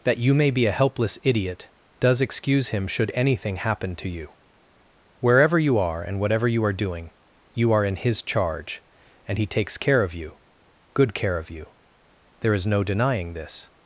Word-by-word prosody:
That 125 -2 +2
you 125 +3 +3
may 145 0 +4
be 125 -2 +2
a 105 - +3
helpless 120 -4 +1
idiot 100 -9 -1 0.3
does 125 +1 +4
excuse 135 -1 +1
him 100 -3 -3
should 110 +1 -1
anything 125 -6 0
happen 95 -3 -3
to 95 - -6
you. 80 -4 -11 0.9
Wherever 145 +8 +6
you 145 -7 +3
are 85 -4 -1
and 100 +2 -6
whatever 110 +4 +1
you 115 -1 +1
are 105 -1 +1
doing 90 -5 -6 0.4
you 115 0 +2
are 105 -1 +4
in 100 -2 -2
his 115 +3 -1
charge, - - -3 0.5
and 100 - -4
he 110 - 0
takes 105 +1 -1
care 140 -3 +3
of 90 - -5
you 80 -2 -12 0.6
good 135 -6 +3
care 95 -4 -2
of 80 0 -9
you; 80 -1 -14 0.7
there 110 -2 +2
is 105 0 0
no 100 -1 +1
denying 105 -3 -1
this. 80 -2 -5
105 Hz, 185 wpm, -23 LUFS, 95-125 Hz, 0.9 s, Wherever